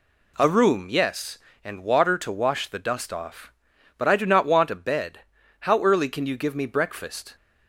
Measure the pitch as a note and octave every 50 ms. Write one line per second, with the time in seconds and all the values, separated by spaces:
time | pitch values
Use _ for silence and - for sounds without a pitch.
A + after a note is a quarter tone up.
0 | _ _ _ _ _ _ _ - C3+ D3+ E3+ A3 B3 G3+ C3 G2 F2+ F2+ A2 F3
1 | E3+ G2+ - - - - - _ _ - _ _ _ G2+ G2+ F#2+ F#2 G#2 A#2+ C#3+
2 | E3+ F3 F3+ - - A#2+ G2 G2 A#2 B2+ C#3+ - - - - F#2+ F2+ A#2 A#2+ B2
3 | - - F#2+ E2+ E2 E2 - - - - _ _ _ _ _ _ _ _ _ _
4 | B2 D3+ G3 G3+ G#3+ F#3+ G3 F#3+ - C#3+ E3 E3 E3 - G#2 F2+ - B2+ C#3+ D3
5 | F#2+ E2+ - - _ _ _ _ _ _ _ _ - F3+ G#3 - - G3 G3 F#3
6 | D3 C3 - C#3+ C#3 C3+ C3 A#2+ C#3 D3 C#3 C#3+ C#3 A#2 - C#3 D#3+ - - -
7 | - E2 - - - - - _ _ _ _ _ _